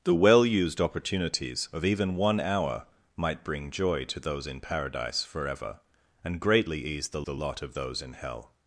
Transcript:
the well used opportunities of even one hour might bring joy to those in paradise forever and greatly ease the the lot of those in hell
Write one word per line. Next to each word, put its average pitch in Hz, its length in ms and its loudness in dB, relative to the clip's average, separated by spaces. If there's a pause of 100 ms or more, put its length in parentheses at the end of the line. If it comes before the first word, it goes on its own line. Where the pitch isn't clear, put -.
the 87 120 4
well 107 280 10
used 95 380 2
opportunities 80 880 -2
of 82 140 -4
even 98 300 2
one 104 240 2
hour 80 480 -2 (280)
might 80 280 -4
bring 71 260 -6
joy 82 360 -2
to - 140 -8
those 71 280 -6
in 67 120 -10
paradise 65 640 -6
forever 67 560 -8 (440)
and 85 180 -6
greatly 98 420 2
ease 73 260 -6
the 76 120 -6
the 71 120 -6
lot 69 280 -6
of 67 120 -12
those 65 300 -6
in 64 100 -14
hell 58 400 -12 (140)